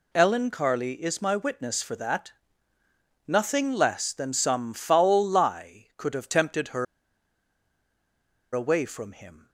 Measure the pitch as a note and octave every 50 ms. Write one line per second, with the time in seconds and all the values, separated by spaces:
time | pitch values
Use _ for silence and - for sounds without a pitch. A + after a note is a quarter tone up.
0 | _ _ _ E3+ E3+ G3 A3+ A#3+ B3 B3 - - D3+ C3+ B2+ A#2+ B2 B2+ C3 -
1 | E3 E3+ E3 - G3 G3 G3+ G#3 - - - _ B2+ A#2+ A2 - - - A#2+ G2+
2 | A2+ A2+ C#3+ G3+ _ - _ _ _ _ _ _ _ _ _ _ _ _ _ _
3 | _ _ _ _ _ - D#3+ G#3 G#3+ - - C#4+ C#4 C#4 C4 G#3 D3+ A#2 F#2+ -
4 | - - - - C#3 C3+ B2+ - - C#3 B2+ B2 A#2+ A#2 A2 - - - D#3+ E3
5 | F3 F#3+ G3+ G3+ G3+ G3 F#3 F#3 E3 A#2+ F2+ E2+ F2 E2+ E2+ G#2 - _ _ -
6 | - D3 C#3+ C3+ B2 - - E3 D#3+ D3+ - D#3 D3 - - B2+ B2 _ _ _
7 | _ _ _ _ _ _ _ _ _ _ _ _ _ _ _ _ _ _ _ _
8 | _ _ _ _ _ _ _ _ _ _ - B2 A#2+ C3+ E3 E3+ C3+ - - -
9 | A2 G2+ F#2+ - G2 F#2 E2 D2+ D#2+ _